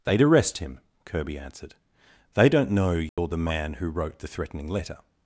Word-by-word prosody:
"They'd - - +2
arrest 150 -1 +6
him," 65 0 -11 0.3
Kirby 75 - -6
answered. 70 -2 -16 0.6
"They - - +7
don't - - +3
know 95 -3 +2
you're 85 +1 -3
the 85 - -6
man 80 -2 -3
who 85 -1 -5
wrote 80 -2 -6
the - - -11
threatening 75 - -9
letter." 95 0 -6
80 Hz, 185 wpm, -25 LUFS, 75-95 Hz, 0.6 s, They